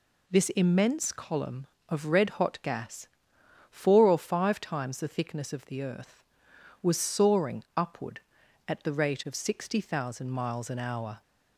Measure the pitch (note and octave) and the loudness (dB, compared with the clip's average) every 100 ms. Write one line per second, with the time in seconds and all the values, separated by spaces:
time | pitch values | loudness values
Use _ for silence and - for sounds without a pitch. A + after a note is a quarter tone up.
0 | _ _ _ F#3 - - F3+ F3+ A3 D4+ | _ _ _ 2 2 2 4 4 2 0
1 | - - - D#3 C3 B2 C#3 _ _ D#3 | -6 -8 -6 -4 -4 -8 -14 _ _ -6
2 | D3+ F3 G#3 - F3+ - D3 A#2 A#2 - | 2 4 4 0 -2 -2 -6 -6 -8 -16
3 | - _ _ _ _ - _ - - G3+ | -18 _ _ _ _ -20 _ -2 6 8
4 | G#3+ E3 - F3 F#3+ G#3 - D3+ C3 C3 | 8 6 2 0 0 -2 -6 -6 -6 -6
5 | D3+ - D#3+ D3+ C3+ C#3 - C3+ C3+ - | -6 -4 -6 -8 -8 -10 -10 -8 -8 -10
6 | - _ _ _ _ - - - F3+ E3 | -16 _ _ _ _ -20 -20 -2 0 0
7 | - - G#3 G3+ C#3 A2+ - - F3 - | -2 4 4 4 0 -6 -4 -2 -2 -6
8 | - - _ _ _ _ - D#3+ D#3+ C#3+ | -12 -12 _ _ _ _ -8 -6 -4 0
9 | D3 C#3 D3 - - - - A3+ - D#3 | 0 0 -6 -6 -6 -6 -4 -4 -2 -4
10 | B2 A#2 B2+ C3 B2 A#2+ A#2 B2 B2 A#2+ | -4 -6 -6 -4 -4 -4 -6 -6 -4 -4
11 | A2 G#2+ _ _ _ | -6 -12 _ _ _